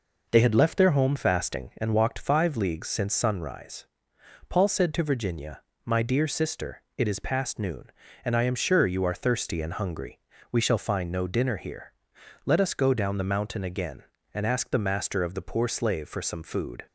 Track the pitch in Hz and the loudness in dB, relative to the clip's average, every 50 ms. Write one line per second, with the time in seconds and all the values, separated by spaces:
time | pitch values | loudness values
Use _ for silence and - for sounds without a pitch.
0 | _ _ _ _ _ _ - 117 117 117 107 117 147 160 - - 190 185 143 139 | _ _ _ _ _ _ 6 6 6 8 6 6 4 4 4 4 4 4 6 4
1 | 135 135 143 - - 107 92 87 - - - 64 123 117 _ - 110 113 107 107 | 2 2 0 2 2 2 2 2 0 -2 -6 -6 -8 -8 _ -4 -2 2 4 4
2 | 110 117 - - - - 143 156 170 170 147 117 101 90 80 80 - - - - | 4 2 0 -4 0 2 2 2 2 2 0 0 0 0 0 -2 -6 -6 -2 -2
3 | 98 101 - - - 113 104 92 80 69 55 - - - - - - _ _ _ | -2 -2 0 0 0 0 0 -2 -4 -6 -8 -10 -14 -16 -18 -18 -18 _ _ _
4 | _ _ _ _ _ - - - - _ - 180 190 208 - - 185 165 151 - | _ _ _ _ _ -20 -20 -20 -14 _ 4 4 4 4 4 2 0 2 2 -2
5 | 156 151 139 117 117 92 85 78 73 76 73 - _ _ _ _ _ 113 117 113 | 0 0 0 0 0 -2 -2 -4 -8 -10 -12 -14 _ _ _ _ _ 0 0 2
6 | 117 117 127 139 156 147 - - 160 156 - - - 69 - - _ _ _ - | 2 2 2 0 0 0 0 -2 -2 -2 -2 -6 -8 -8 -8 -12 _ _ _ 0
7 | 120 107 101 - - - 131 131 131 - - - 104 92 78 60 - - _ _ | 0 0 0 -2 -4 -4 -2 -2 -2 -4 -6 -4 -4 -4 -4 -6 -12 -18 _ _
8 | - - - - - 120 117 117 120 127 127 - - - 185 175 127 92 90 92 | -20 -20 -20 -6 -4 0 2 2 2 2 0 -2 0 2 4 4 4 4 2 2
9 | 92 90 90 - - 127 120 - - - - 80 78 82 85 - 104 90 82 78 | 0 0 -2 0 0 0 0 0 -2 -4 -4 -4 -4 -4 -4 -4 -4 -4 -4 -6
10 | 67 62 - _ _ _ _ - - _ - 120 - - 120 107 - - 104 95 | -8 -10 -12 _ _ _ _ -20 -12 _ 0 0 2 2 0 0 0 -2 -2 -2
11 | 90 85 90 92 92 90 95 113 131 131 110 95 - 85 62 50 - - _ _ | -2 -2 -2 -2 -2 -2 0 -2 0 0 -2 -4 -6 -10 -10 -10 -14 -18 _ _
12 | _ _ _ - - - - _ _ - 147 175 196 - - - 135 135 127 110 | _ _ _ -20 -20 -20 -20 _ _ 0 2 2 2 -2 0 0 2 2 2 2
13 | 101 98 98 98 95 98 98 101 104 - - 104 95 92 90 98 87 80 65 58 | 0 0 0 0 0 0 0 -2 -2 -4 -6 -6 -6 -4 -4 -4 -4 -4 -6 -12
14 | - _ _ _ _ _ _ 104 101 110 123 123 - _ - 120 104 98 98 101 | -18 _ _ _ _ _ _ -4 -2 -2 -2 -2 -2 _ -2 0 0 0 -2 -2
15 | - - - 98 90 85 95 98 - - - 117 117 113 - - 120 113 92 78 | -4 -2 -2 -2 -2 -2 -4 -8 -8 -4 -2 -2 -2 -2 -2 -2 -2 -2 -2 -2
16 | 76 - - 98 - - - 85 80 - - 101 80 65 60 58 - _ | -6 -6 -8 -6 -6 -6 -6 -8 -8 -4 -4 -4 -4 -4 -8 -12 -14 _